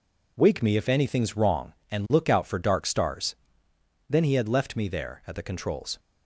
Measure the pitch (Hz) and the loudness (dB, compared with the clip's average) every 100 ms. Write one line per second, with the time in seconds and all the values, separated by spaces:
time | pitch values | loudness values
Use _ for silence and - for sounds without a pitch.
0 | _ _ _ - 170 185 110 104 113 135 | _ _ _ 4 4 4 2 2 2 0
1 | 131 127 110 107 104 78 62 _ _ 107 | 2 0 -2 2 2 0 -4 _ _ -6
2 | 101 156 160 104 - 95 101 92 - - | 2 2 4 2 2 -2 0 0 0 -2
3 | 80 65 - - _ _ _ _ _ _ | -2 -2 -10 -10 _ _ _ _ _ _
4 | _ 156 156 135 107 131 - 120 101 87 | _ 0 2 0 2 0 0 -4 -4 -4
5 | 64 64 - - - 92 - 71 - - | -6 -12 -12 -10 -8 -6 -4 -6 -8 -12
6 | _ _ | _ _